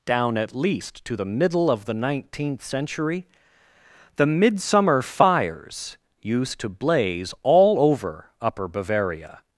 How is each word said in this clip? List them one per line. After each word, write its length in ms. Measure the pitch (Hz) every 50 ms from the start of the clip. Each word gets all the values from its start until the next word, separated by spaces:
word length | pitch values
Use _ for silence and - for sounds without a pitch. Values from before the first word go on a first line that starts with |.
| _
Down 320 | - 120 123 120 120 113
at 180 | 110 110 - -
least 500 | 127 139 208 165 - - - _ - _
to 100 | - 120
the 120 | 101 95
middle 440 | 95 104 123 170 185 170 175 170 156
of 160 | 123 107 101
the 80 | - 110
nineteenth 680 | 110 120 135 143 135 - _ - - 147 147 139 117 -
century 640 | - - 131 147 - - - 156 156 170 185 180 _ _ _ _ _ _ _ _ _ _ _ _ _ - - - _ _ -
the 80 | 143
midsummer 760 | 147 156 165 208 233 214 190 - - - 202 202 180 143 131
fires 960 | 123 - - - - 190 180 160 107 85 80 76 71 - - - - - - _ _ _ _ _
used 380 | - 104 113 123 131 - - -
to 80 | -
blaze 680 | 110 92 - 127 147 170 147 107 95 87 87 92 90 - _
all 380 | - 127 156 180 196 208 214 123
over 520 | 143 151 147 113 101 85 78 82 - _ _ _
Upper 260 | 117 113 - - 95
Bavaria. 720 | 90 85 101 95 90 107 104 101 92 82 80 80 80 - - _ _ _